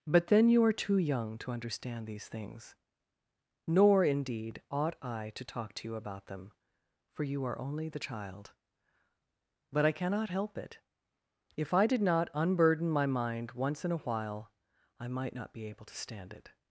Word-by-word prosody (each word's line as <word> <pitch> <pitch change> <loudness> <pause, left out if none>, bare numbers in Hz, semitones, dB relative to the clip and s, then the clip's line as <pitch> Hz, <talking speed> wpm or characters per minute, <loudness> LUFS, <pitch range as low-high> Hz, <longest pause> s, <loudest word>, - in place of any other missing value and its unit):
But 175 +3 +5
then 220 +4 +8
you 235 0 +7
are 225 -1 +6
too 200 -1 +1
young 125 - -1
to 125 - -6
understand 115 -1 -6
these 105 -1 -9
things. 110 +1 -11 0.9
Nor, 195 +3 +7
indeed, 125 -7 -1
ought 150 +4 -1
I 115 -4 -6
to 130 - -8
talk 115 -3 -8
to - - -7
you 115 - -6
about 100 -3 -9
them, 95 +1 -12 0.6
for - - -3
you 140 -1 -3
are 125 -2 -4
only 150 +4 -5
the 150 - -7
child. 100 -6 -9 1.2
But 150 +1 +3
I 155 - +6
cannot 195 +6 -1
help 200 +3 -3
it. - - -10 0.8
If 155 +2 -4
I 190 +3 +7
did 245 0 +2
not 170 -4 +3
unburden 165 +1 +4
my 145 -3 +2
mind 120 -3 -2
once 135 +6 -3
in 175 - 0
a 170 - 0
while 110 -5 -5 0.5
I 120 - -7
might 130 0 -5
not 125 - -9
be 110 -1 -9
able 105 0 -12
to - - -17
stand 100 -5 -9
it." - - -19
135 Hz, 180 wpm, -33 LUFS, 115-170 Hz, 1.2 s, then